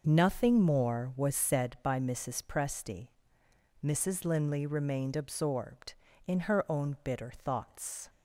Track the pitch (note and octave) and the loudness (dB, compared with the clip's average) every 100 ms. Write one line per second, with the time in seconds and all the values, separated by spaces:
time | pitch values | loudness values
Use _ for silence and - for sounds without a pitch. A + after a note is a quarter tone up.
0 | D3+ D#3 F3+ - A#3+ A#3+ F3+ C#3 A#2+ A#2 | 6 6 6 4 4 6 6 4 2 0
1 | B2+ C3 C#3 - - C#3 B2 - C#3 C3 | -4 -2 0 0 2 2 0 -2 -2 0
2 | B2+ B2 - - - D3+ C#3 - - F2+ | -2 -4 -6 -8 -4 -2 -2 -4 -8 -10
3 | B2 _ _ _ _ _ _ _ C#3+ D3 | -12 _ _ _ _ _ _ _ -2 0
4 | F#3+ F#3 E3+ D#3+ D3 D3 D3 D3+ C#3+ C3+ | -2 -2 0 2 2 0 -2 -2 0 0
5 | C3+ D3+ C#3 - D3+ B2+ - - - - | -2 -4 -6 -2 -2 -2 -4 -14 -18 -18
6 | _ - - F3+ E3+ G#3 - D3+ C#3+ C3+ | _ -14 -2 -2 2 0 2 -2 -2 -4
7 | - B2+ A#2 - - B2+ - - - - | -6 -6 -8 -8 -4 -4 -4 -14 -12 -12
8 | - _ | -14 _